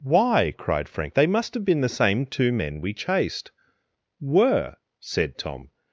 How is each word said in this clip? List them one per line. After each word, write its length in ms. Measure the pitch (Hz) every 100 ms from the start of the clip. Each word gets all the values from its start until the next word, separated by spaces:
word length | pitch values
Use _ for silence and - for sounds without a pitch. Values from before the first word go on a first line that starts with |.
"Why," 480 | 135 170 247 202 82 -
cried 320 | - 76 78
Frank, 240 | - 76
"they 140 | - 156
must 280 | 214 226
have 120 | 240 196
been 160 | 156
the 80 | 127
same 360 | - 107 107
two 280 | 135 - 123
men 280 | 120 76 76
we 120 | 87
chased." 580 | - - 190 95 - - _ _ _ _ _ _ _
"Were," 560 | 139 165 254 147 64 - _ _
said 360 | - - 78 -
Tom. 340 | 78 69 67 _ _